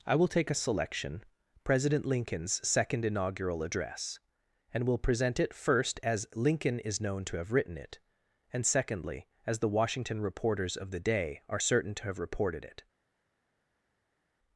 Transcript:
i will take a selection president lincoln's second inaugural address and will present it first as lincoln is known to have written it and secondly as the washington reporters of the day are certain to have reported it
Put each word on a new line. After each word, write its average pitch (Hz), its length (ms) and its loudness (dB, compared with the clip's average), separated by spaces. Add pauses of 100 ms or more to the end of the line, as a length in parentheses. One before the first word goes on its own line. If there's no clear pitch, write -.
i 123 100 2
will 170 120 6
take 170 220 2
a 147 60 2
selection 80 680 -2 (400)
president 139 440 2
lincoln's 110 600 -2
second 113 380 2
inaugural 95 560 0
address - 560 -4 (560)
and 120 140 0
will 123 100 2
present 123 420 2
it 170 140 2
first - 480 2
as 113 320 0
lincoln 127 460 2
is 110 220 -4
known 98 240 -2
to 90 100 -6
have 87 160 -4
written 117 240 0
it - 240 -12 (540)
and 123 120 -2
secondly 82 600 -2 (180)
as 113 140 -2
the 113 80 2
washington 110 540 0
reporters 98 560 -2
of 95 140 -8
the 87 100 -4
day 87 480 0
are 104 100 -2
certain 104 380 2
to - 80 -8
have 98 160 -6
reported 87 440 -2
it - 200 -16 (1700)